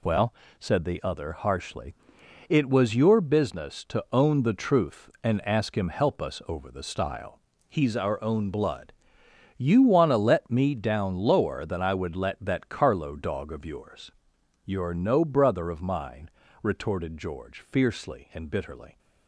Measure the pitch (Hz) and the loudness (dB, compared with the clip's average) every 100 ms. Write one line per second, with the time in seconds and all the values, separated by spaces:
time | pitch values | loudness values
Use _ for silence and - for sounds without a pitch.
0 | 90 80 120 _ - _ - 98 82 87 | 0 0 0 _ -20 _ -2 0 0 -4
1 | 98 80 76 82 104 92 - - 57 - | -4 -6 -8 -4 -2 -2 -4 -14 -14 -18
2 | _ _ - - - 151 135 131 123 113 | _ _ -20 -20 0 2 4 4 4 6
3 | 165 220 151 151 131 85 71 - - 110 | 6 6 4 0 0 -4 -10 -12 -6 -6
4 | - 123 151 147 117 98 - 139 76 - | 0 2 4 4 2 -2 0 2 0 -6
5 | - _ 117 104 - 107 104 - 90 - | -20 _ -2 -2 0 -2 0 -4 -4 0
6 | 143 - 71 - - 80 67 65 - - | -2 -2 -8 -8 -10 -10 -10 -14 -10 -4
7 | 78 - - - _ _ _ - 131 104 | -4 -6 -14 -20 _ _ _ 0 0 0
8 | 98 107 110 110 101 104 98 69 - _ | -2 -2 -2 -2 -2 -2 -2 -4 -14 _
9 | _ _ _ _ _ _ 127 233 262 180 | _ _ _ _ _ _ 4 6 8 6
10 | 165 117 107 151 _ 120 139 135 110 107 | 6 4 4 2 _ 2 2 0 -2 0
11 | 95 90 110 185 87 65 80 87 92 98 | -2 0 2 4 2 -4 -6 -2 0 0
12 | 90 87 95 - 101 87 - - 143 98 | -2 -2 -4 -4 -4 -6 -6 2 2 2
13 | 73 73 85 71 73 78 80 69 - - | -4 -6 -6 -6 -8 -12 -10 -12 -14 -20
14 | - _ _ _ _ _ - 95 87 87 | -20 _ _ _ _ _ -8 -4 -4 -2
15 | 98 139 165 135 139 90 85 80 90 90 | 0 2 2 4 2 2 -6 -6 -6 -6
16 | 69 64 80 _ _ _ 107 95 - 95 | -6 -14 -20 _ _ _ -4 -2 -4 -4
17 | 82 80 87 67 58 - - 139 127 - | -6 -8 -10 -10 -14 -20 -4 0 0 -2
18 | - - - - 80 101 - 64 - _ | -12 -14 -14 -12 -6 -6 -6 -16 -18 _
19 | _ _ | _ _